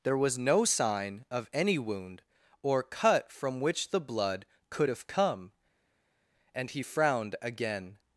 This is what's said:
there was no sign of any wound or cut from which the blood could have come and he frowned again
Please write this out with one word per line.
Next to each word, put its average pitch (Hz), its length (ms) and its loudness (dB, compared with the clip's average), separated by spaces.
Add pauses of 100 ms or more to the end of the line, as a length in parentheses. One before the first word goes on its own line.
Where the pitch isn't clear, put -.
there 135 140 2
was 135 200 2
no 147 280 4
sign 104 640 0
of 123 240 -4
any 180 240 2
wound 98 460 -6 (400)
or 135 200 2
cut - 480 2
from 131 300 -4
which 156 280 -2
the 190 120 2
blood 101 440 -2 (240)
could 147 200 0
have - 200 -4
come 127 440 -2 (1000)
and 127 180 -4
he 139 120 -4
frowned 127 640 2
again 107 560 -4 (180)